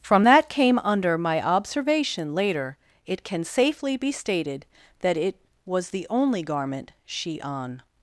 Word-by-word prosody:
From 200 0 +5
that 295 +6 +9
came 250 -3 +4
under 195 -7 +1
my 165 -1 0
observation 205 - 0
later, 150 -8 -1 0.3
it 185 +3 -5
can 170 -5 -5
safely 270 - +1
be 275 +2 -2
stated 160 - -4 0.4
that 180 -2 +1
it 190 +5 -1 0.3
was 185 -1 -3
the 190 -3 -7
only 245 -3 +1
garment 140 -4 -5
she 160 -3 -6
on. 130 -2 -8
185 Hz, 150 wpm, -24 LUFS, 155-250 Hz, 0.4 s, that